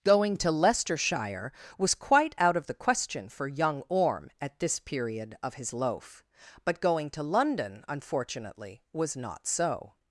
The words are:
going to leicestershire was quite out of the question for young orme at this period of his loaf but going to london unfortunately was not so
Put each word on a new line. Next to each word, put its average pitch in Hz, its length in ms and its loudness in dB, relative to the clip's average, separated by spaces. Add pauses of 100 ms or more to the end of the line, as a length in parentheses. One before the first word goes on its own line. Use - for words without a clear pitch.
going 202 340 6
to 180 120 2
leicestershire 151 1040 2 (240)
was 190 160 2
quite 302 460 4
out 175 180 6
of 165 80 -2
the - 80 -8
question 143 560 -2
for 139 180 -6
young 143 400 -2
orme 156 440 0 (100)
at 143 160 -8
this - 220 -2
period 110 640 -6
of 127 120 -6
his 123 180 -8
loaf 120 500 -4 (420)
but 170 160 -2
going 160 300 2
to 156 100 -8
london 156 680 0
unfortunately 117 960 -6 (100)
was 160 240 -4
not 120 300 -10
so - 480 -2 (160)